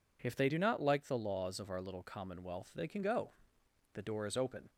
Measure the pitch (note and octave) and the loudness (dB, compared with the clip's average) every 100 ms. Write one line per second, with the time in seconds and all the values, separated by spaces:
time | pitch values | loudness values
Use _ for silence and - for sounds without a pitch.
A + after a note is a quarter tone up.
0 | _ _ B2+ - C#3 D#3+ G#3 A#3+ C#3+ C#3+ | _ _ -4 2 2 4 4 4 4 4
1 | - B2+ G#2+ F#2+ F#2 G2 G2 F#2 F#2+ F#2 | 2 0 2 0 0 -2 -4 -4 -4 -8
2 | - G#2+ F#2+ F2 F2+ F2+ - - E3 G#3 | -8 -8 -6 -6 -6 -6 -6 -6 -4 -2
3 | G3+ A#3 - - - _ _ _ _ - | 0 0 -2 -10 -20 _ _ _ _ -8
4 | G2+ G#2+ G#2 G#2+ C3 F#2+ - | -4 -2 0 0 0 -2 -12